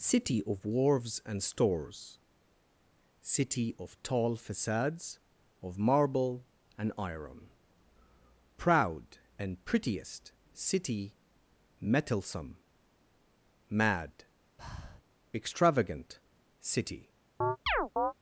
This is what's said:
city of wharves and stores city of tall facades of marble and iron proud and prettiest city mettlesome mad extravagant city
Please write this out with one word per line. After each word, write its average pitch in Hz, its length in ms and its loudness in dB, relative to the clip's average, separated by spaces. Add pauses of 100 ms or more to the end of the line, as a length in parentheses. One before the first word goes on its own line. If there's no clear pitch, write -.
city 156 440 2
of 101 180 -4
wharves 123 600 2
and 101 160 -4
stores - 720 -2 (1000)
city - 580 0
of - 240 -12
tall 117 340 0
facades 117 840 -4 (420)
of 92 160 -8
marble 131 720 2 (280)
and 107 220 -2
iron 80 520 -8 (1080)
proud 98 600 2 (180)
and 95 260 -6
prettiest - 680 -2 (220)
city 110 680 -4 (640)
mettlesome 101 720 0 (1120)
mad 101 540 2 (1120)
extravagant 110 840 2 (400)
city - 520 -6 (1080)